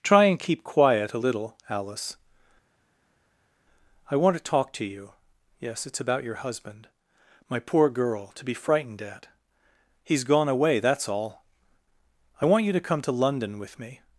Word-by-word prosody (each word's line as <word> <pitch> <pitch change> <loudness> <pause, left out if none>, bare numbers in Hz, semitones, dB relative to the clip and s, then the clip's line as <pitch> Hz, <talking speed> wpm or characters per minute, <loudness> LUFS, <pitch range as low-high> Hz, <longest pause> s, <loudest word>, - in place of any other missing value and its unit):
'Try 205 0 +9
and 190 -4 +4
keep 165 -3 -2
quiet 125 -8 +4
a 120 - -3
little, 115 -2 -2
Alice. 100 0 -6 1.9
I 140 - 0
want 185 +5 +4
to 160 - -10
talk 135 -4 0
to - - -5
you. 100 -1 -11 0.5
Yes, 115 +2 -7
it's 135 - -6
about 130 -1 -2
your 115 -2 -8
husband, 110 -3 -10 0.6
my - - -3
poor 155 -2 +4
girl; 115 -5 -3
to - - -15
be 125 -2 -4
frightened 135 -8 -1
at. 105 0 -13 0.7
He's 145 -5 0
gone 150 +2 +4
away, 145 +4 +3
that's 140 -3 +1
all. 105 +2 -6 0.9
I - - +2
want 215 +3 +5
you 205 - +1
to 180 - +1
come 165 -4 -2
to 140 - -2
London 125 -5 -1
with 100 - -14
me. 120 +1 -15
125 Hz, 165 wpm, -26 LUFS, 110-150 Hz, 1.9 s, Try